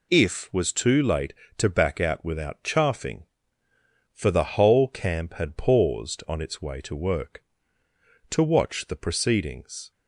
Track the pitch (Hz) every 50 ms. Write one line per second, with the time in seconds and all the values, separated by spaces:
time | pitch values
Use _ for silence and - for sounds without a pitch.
0 | _ _ - 160 110 90 - - - - - 92 87 - - - - 120 127 147
1 | 143 113 82 71 69 69 - _ - _ _ - - 87 85 - 80 76 - -
2 | 90 80 73 - - 82 80 78 78 71 - _ _ - - 160 156 143 123 -
3 | - 65 53 - - _ _ _ _ _ _ _ _ _ _ _ _ _ _ _
4 | _ _ _ - - 104 85 87 76 - - - 104 107 117 131 135 127 - -
5 | - 92 85 82 82 85 - - 85 78 - - - - 127 120 92 76 58 55
6 | 57 62 - - - - 80 80 78 - - - 80 73 65 67 - - 73 73
7 | 82 95 92 76 65 _ _ - _ _ _ _ _ _ _ _ _ _ _ _
8 | _ _ _ _ _ _ - - 160 156 165 147 73 - - - - - - -
9 | - 90 - - - 123 117 104 80 73 62 64 - _ - - - - _ _
10 | _